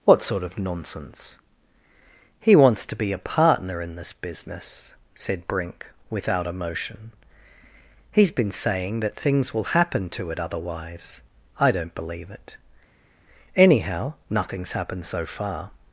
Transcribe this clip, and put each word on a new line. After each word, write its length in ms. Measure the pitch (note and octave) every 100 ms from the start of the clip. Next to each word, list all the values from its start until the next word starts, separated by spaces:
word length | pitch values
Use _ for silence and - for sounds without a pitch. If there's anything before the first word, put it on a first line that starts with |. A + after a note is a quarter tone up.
"What 180 | - D#3+
sort 200 | - G2+
of 140 | F2+ -
nonsense?" 800 | F#2+ F2 D#2 - C2+ - - - _ _ _ _ _ _ _ - _ _
"He 160 | A3
wants 300 | F#3 C3+ A2 -
to 80 |
be 160 | A2+ G#2
a 60 | F#2+
partner 640 | - - D#3+ C#3 F#2 F2
in 140 | E2+
this 180 | E2+ E2+
business," 840 | - F2 D#2+ - F2 - - - - _
said 340 | - - F#2 -
Brink 380 | G2 F2 - - _ -
without 380 | G#2+ A2 F#2 F2
emotion. 640 | F2+ E2+ E2 - - A2 - - - - - - - - _ _
"He's 200 | - G3
been 200 | - G#2
saying 500 | - A#2 F#2+ F#2 A2+
that 180 | A2 -
things 340 | D3 C#3 B2+
will 120 | A2+
happen 440 | G2 E3+ F3 G#2 F#2
to 220 | - F2
it 80 | E2
otherwise. 840 | E2+ E2 E2+ E2 E2 E2+ - - _ _ _ -
I 120 | C#3
don't 240 | F#2+ E2
believe 360 | - E2 F2 F2
it. 260 | - - - _ - _ _ _ _ _ - _ -
Anyhow 580 | F#3 B2+ E2 E2+ B2 - _
nothing's 440 | A2 F#2 F#2+ F2
happened 320 | - F2+ F#2+ E2+
so 200 | F2 E2
far." 460 | - G#2 E2 F2 - _